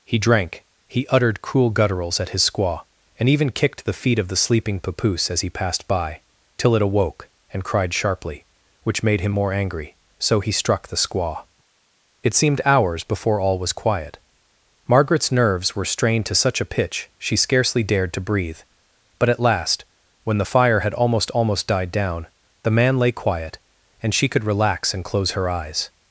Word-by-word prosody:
He 115 - 0
drank, 110 -6 +1 0.2
he 125 +3 -3
uttered 120 -6 +2
cruel 130 -3 +2
gutturals 95 -5 0
at 90 - -4
his 95 0 +4
squaw, - - -2 0.4
and 120 +3 +3
even 150 0 +3
kicked 145 +5 -2
the - - -2
feet 120 -3 0
of 100 - -1
the 95 - -7
sleeping 105 0 +2
papoose - - -1
as - - 0
he - - -5
passed - - -4
by - - -3 0.4
till 120 -2 +3
it 110 - +2
awoke 100 -1 -1 0.2
and 95 - -6
cried 95 -3 -1
sharply, - - -3 0.4
which - - -1
made 105 -2 +1
him 105 - -1
more 100 -1 -1
angry, 90 -6 -5 0.2
so 110 -3 +2
he 105 - -4
struck 95 - 0
the - - -9
squaw. - - -1 0.8
It - - 0
seemed 145 -3 +4
hours 95 -13 +3
before 110 0 -1
all 95 -1 0
was 90 0 0
quiet. 95 -7 -4 0.7
Margaret's 145 +6 +4
nerves 100 -8 +2
were 95 - -3
strained 115 0 +1
to - - -4
such - - +4
a - - -2
pitch - - -4
she - - -2
scarcely 125 -2 +3
dared 95 -4 -1
to - - -4
breathe, 90 -5 -3 0.6
but 120 - +3
at 120 - +2
last, 120 -3 +1 0.4
when 110 -1 0
the 100 - 0
fire 120 +1 +4
had 105 0 -2
almost 120 -3 +1
almost 105 -8 0
died 90 -2 -1
down, 90 -5 -3 0.4
the 115 - 0
man 125 +4 +4
lay 120 -1 +3
quiet, 85 -9 -5 0.4
and 110 -2 -1
she 140 - +3
could 110 - -1
relax 105 -1 +1
and 90 -2 -8
close 95 -2 -1
her 95 -2 -2
eyes. 85 -4 -4
105 Hz, 185 wpm, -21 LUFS, 95-120 Hz, 0.8 s, his